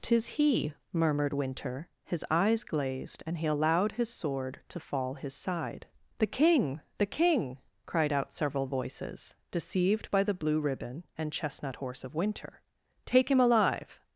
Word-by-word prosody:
"'Tis 235 Hz, -1 st, +3 dB
he!" 285 Hz, -, +2 dB, 0.2 s
murmured 150 Hz, -4 st, +2 dB
Winter, 135 Hz, +1 st, -4 dB, 0.2 s
his 170 Hz, -3 st, -3 dB
eyes 210 Hz, +8 st, +4 dB
glazed 135 Hz, -, -3 dB
and 165 Hz, +1 st, -3 dB
he 160 Hz, -, -3 dB
allowed 160 Hz, +7 st, +3 dB
his 240 Hz, 0 st, 0 dB
sword 135 Hz, -, -3 dB
to 175 Hz, -, -6 dB
fall 135 Hz, -4 st, -3 dB
his 140 Hz, -3 st, -6 dB
side. 175 Hz, 0 st, -4 dB, 0.3 s
"The 220 Hz, -, +4 dB
king! 260 Hz, -, +4 dB, 0.2 s
the 205 Hz, -, +3 dB
king!" 265 Hz, -, +2 dB, 0.3 s
cried 155 Hz, -3 st, +1 dB
out 140 Hz, -1 st, 0 dB
several 140 Hz, -2 st, -1 dB
voices, 130 Hz, -1 st, -5 dB, 0.2 s
deceived 185 Hz, +5 st, +1 dB
by 195 Hz, 0 st, +4 dB
the 205 Hz, 0 st, +1 dB
blue 155 Hz, -3 st, 0 dB
ribbon 140 Hz, +1 st, -4 dB
and 155 Hz, -1 st, -3 dB
chestnut 145 Hz, -4 st, -4 dB
horse 130 Hz, -1 st, -5 dB
of 130 Hz, -, -9 dB
Winter; 205 Hz, +7 st, -3 dB, 0.4 s
"take 255 Hz, +2 st, +4 dB
him 260 Hz, -1 st, +6 dB
alive." 240 Hz, -3 st, +3 dB
160 Hz, 155 wpm, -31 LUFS, 140-210 Hz, 0.4 s, him